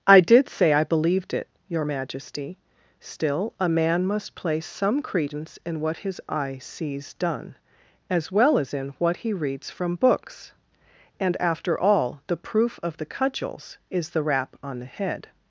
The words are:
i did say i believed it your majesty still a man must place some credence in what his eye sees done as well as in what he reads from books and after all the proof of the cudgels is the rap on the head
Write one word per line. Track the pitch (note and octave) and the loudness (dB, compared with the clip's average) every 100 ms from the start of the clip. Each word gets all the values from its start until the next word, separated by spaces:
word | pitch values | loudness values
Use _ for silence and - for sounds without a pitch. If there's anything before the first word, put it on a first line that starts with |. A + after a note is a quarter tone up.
| - | 10
i | G3 | 8
did | E3+ A#3 - | 10 6 6
say | - E3 | 2 4
i | D3 | 4
believed | D#3 D#3+ E3 F#3 F3+ | 2 2 2 0 -2
it | A#2+ - _ _ | -6 -6 _ _
your | E3 | -4
majesty | D3 C#3 C3 C#3 - - C#3+ F#3 _ _ _ _ | -2 -4 -6 -10 -10 -10 -10 -12 _ _ _ _
still | - - D3+ C#3+ G#3+ _ | -20 -4 -2 0 -4 _
a | F3 | 0
man | E3 D#3+ E3+ | 2 2 2
must | F#3 G#3 - | 0 -2 -6
place | - E3+ D#3 | -6 -2 -2
some | - - G3+ C#4 | -4 -4 -2 0
credence | - F3+ D3 D3 D#3+ - | -2 -2 -2 -6 -10 -10
in | F3 D#3+ | -8 -4
what | D#3 D#3+ | -4 -4
his | G3 F#3 - | -6 -8 -6
eye | D#3 C#3 C3+ | -4 -4 -8
sees | - - D3+ C#3 - | -14 -8 -6 -6 -10
done | - F3 C3 - B2+ _ _ _ _ _ | -4 -4 -2 -8 -18 _ _ _ _ _
as | F3 D#3 | -2 0
well | F#3 C4+ B3 | 2 4 4
as | C3+ | 0
in | C#3 C3+ - | -4 -6 -2
what | E3+ F3+ | 0 0
he | A#3 | -4
reads | F#3+ D3 C#3 - | -2 -4 -4 -10
from | - F3 | -4 -4
books | F3 B3+ - - - - _ _ _ _ _ _ _ | 2 2 2 -4 -20 -20 _ _ _ _ _ _ _
and | F#3 F3 | -2 0
after | F3 D#3+ - D#3+ | -2 -2 -2 0
all | G3 G3 B2+ C#3+ - | 2 2 0 -6 -6
the | E3+ | -6
proof | - G#3+ A#3 - | 0 0 0 -2
of | E3+ - | -8 -6
the | |
cudgels | D#3 - C4+ - F#2+ - - - _ | -10 -2 -2 -2 -8 -8 -16 -20 _
is | F#3 E3 | -6 -2
the | E3 | -2
rap | D3+ C3+ C3 - | 0 0 -2 -10
on | C#3 B2 | -10 -10
the | |
head | B2+ - F#3+ A2 - _ _ | -10 -6 -4 -6 -10 _ _